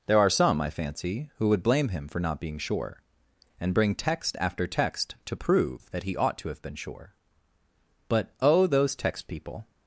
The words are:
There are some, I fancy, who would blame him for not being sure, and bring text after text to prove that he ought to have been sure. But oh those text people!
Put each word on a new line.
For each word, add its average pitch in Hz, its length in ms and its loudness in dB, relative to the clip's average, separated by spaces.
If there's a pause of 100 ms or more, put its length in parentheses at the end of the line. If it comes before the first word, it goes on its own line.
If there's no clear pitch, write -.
There 107 120 6
are 101 100 8
some, 110 320 4
I 76 80 -2
fancy, 87 680 -6
who 110 120 2
would 101 120 4
blame 131 280 2
him 76 180 -4
for 87 120 -6
not 82 200 -2
being 76 180 -6
sure, 76 460 -6 (560)
and 90 140 0
bring 104 200 4
text - 460 -4
after 92 260 -2
text - 500 -4 (100)
to - 100 -6
prove 92 580 0
that 90 140 -6
he 92 120 -4
ought 104 220 -2
to - 100 -8
have 73 140 -8
been 76 140 -10
sure. - 380 -14 (920)
But - 320 0
oh 170 280 6
those 139 280 2
text - 320 -4
people! 78 400 -10 (180)